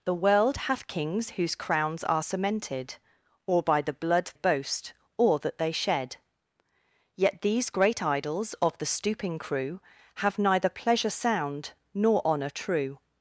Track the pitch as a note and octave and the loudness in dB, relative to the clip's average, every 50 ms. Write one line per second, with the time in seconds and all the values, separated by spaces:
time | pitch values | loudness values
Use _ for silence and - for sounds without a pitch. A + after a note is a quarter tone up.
0 | _ F#3 F3+ E3+ F3 G3 G3+ G3+ G#3+ C4 C#4+ - - - C4+ - - - - F3 | _ -2 -2 2 4 6 6 6 4 4 0 -2 -2 -2 -2 -4 -4 -8 -4 -4
1 | D3+ D3+ E3+ A3 A3+ - - - F3 E3 - - - - E3+ D#3 D#3 D#3 D#3+ E3 | -2 -2 -2 -2 -4 -4 -2 -2 -2 -2 -2 -6 -2 0 0 0 0 -2 -2 -4
2 | - - E3 D#3 D#3 - - F#3 F#3+ G3+ G#3+ G#3+ - - C#3 C3 B2+ - - _ | -2 0 0 0 0 -2 -2 -2 0 0 -2 -2 -4 -6 -6 -6 -6 -8 -14 _
3 | _ _ _ _ _ _ _ _ _ - F3+ F3 D#3 - D3+ D3+ C#3+ D3+ C#3 _ | _ _ _ _ _ _ _ _ _ 2 2 2 4 4 2 2 2 -2 -6 _
4 | E3 E3 E3+ F3 F3 - - _ - F#3 D#3 C#3 C#3 - - - - - - _ | 0 2 2 2 2 -2 -12 _ 2 2 2 2 0 -6 -8 -8 -8 -14 -20 _
5 | _ _ _ - A#3+ G#3+ D#3 C#3+ - C#3+ - - D#3+ D#3+ D#3+ - - G3+ F3 C#3+ | _ _ _ 2 4 4 4 2 0 -6 -4 -2 -4 -4 -2 -2 -2 -2 -2 -2
6 | C3 C3 - _ _ _ _ _ _ _ _ _ _ _ _ _ _ _ _ _ | -4 -8 -12 _ _ _ _ _ _ _ _ _ _ _ _ _ _ _ _ _
7 | _ _ _ - F#3 - - - - G#3 G#3+ A#3+ B3 - - F#3+ F#3+ G#3+ A#3 - | _ _ _ 0 0 0 0 0 0 0 2 2 -2 -2 2 2 2 2 2 0
8 | F#3+ D#3 C#3 C#3+ C#3 D3+ D#3 F#3 A3 - - - - E3 - - F3+ - - - | 0 0 0 0 -2 -4 -4 -4 -4 -6 -2 0 0 0 0 -2 -4 -4 -4 -2
9 | - G#3 G#3+ - - F3+ E3 D#3+ - - D3+ C3+ C3 C#3 E3+ G3 _ - - _ | -2 -2 -2 -2 -4 -6 -6 -6 -4 -4 -2 -2 -2 -4 -6 -10 _ -20 -20 _
10 | - _ _ - - G3+ - - G3+ G3 F#3+ F#3 F#3 F#3 _ - - A#3+ A#3 A3+ | -20 _ _ -2 -2 -2 0 2 2 2 4 4 2 0 _ 0 0 2 2 2
11 | - G#3+ - - - A#3+ A3 F3+ D3 C#3+ C#3+ D3 D3 - - _ _ _ _ G3 | 2 -2 -4 -2 0 0 0 0 -2 -4 -4 -8 -10 -12 -16 _ _ _ _ 2
12 | G#3 A3+ A3 G3 - D#3+ D#3 C#3+ C#3 C#3+ _ - - - F3+ D#3 C#3 C3+ C#3 - | 2 4 4 4 2 2 0 0 -2 -4 _ -8 -4 -2 0 0 0 -2 -6 -12
13 | _ _ _ _ | _ _ _ _